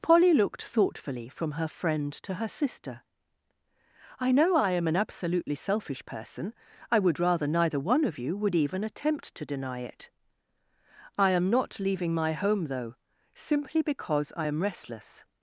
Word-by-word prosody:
Polly 340 +1 +7
looked 215 -9 +3
thoughtfully 135 - -1
from 155 +3 -4
her 160 +2 -2
friend 155 -3 -1
to 190 - -5
her 225 +5 -3
sister. 280 +4 -4 1.2
"I 255 0 +2
know 315 +7 +5
I 215 -12 +4
am 175 -2 +1
an 160 - +2
absolutely 175 -5 -1
selfish 195 -3 -3
person 170 - -8 0.4
I 230 - +5
would 180 -6 +2
rather 175 -4 +2
neither 165 -1 +2
one 250 - +3
of 205 - -2
you 130 +8 -3
would 205 -3 0
even 170 +5 +1
attempt 295 +7 -2
to 150 - -6
deny 135 -3 -5
it. 125 - -9 1.1
I 195 -1 +5
am 180 0 +3
not 245 0 +1
leaving 190 -4 0
my 160 -1 +1
home 200 +2 +1
though 130 -4 -5 0.4
simply 300 +1 +1
because 155 - -1
I 160 -3 -2
am 150 +3 -1
restless. 120 - -6
175 Hz, 165 wpm, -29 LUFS, 150-215 Hz, 1.2 s, Polly